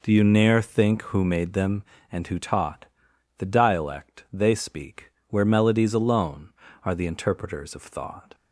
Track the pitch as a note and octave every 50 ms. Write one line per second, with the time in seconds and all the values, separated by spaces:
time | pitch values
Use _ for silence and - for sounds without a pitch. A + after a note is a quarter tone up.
0 | - - G#2+ G#2+ G#2 G#2 G#2 G#2+ G#2+ A2+ A2+ A2+ A2 - - - G#2+ G#2 A2 G#2+
1 | - - - G2 F#2 F2+ F2 E2+ F2 F2 F#2+ G2 F#2+ F#2+ G2+ G2+ - _ _ _
2 | _ _ - F2 E2+ - F#2+ E2+ - - - G2+ E2 D#2 D#2 _ - _ _ _
3 | _ _ _ _ _ _ _ _ - F#2+ G2 A#2+ A#2+ A2+ F#2+ E2+ D#2 C#2+ C#2 C#2+
4 | - _ _ - _ _ - F#2+ G#2 G#2+ A2+ G#2+ - - - D#2 - - _ -
5 | - _ _ _ _ _ - G2+ G2+ G#2+ A2 A2 A2 A2+ G#2+ A2+ A2+ G#2 A2 A2+
6 | A2+ A#2+ A#2+ A2+ F2+ D#2 C#2+ D2 D#2+ - _ _ - - - _ _ F#2+ F2+ E2+
7 | F2 E2+ E2 - - G#2+ F#2 - - F2 - D2 C#2 - - - - - - -
8 | C2+ - - - _ _ - _ _ _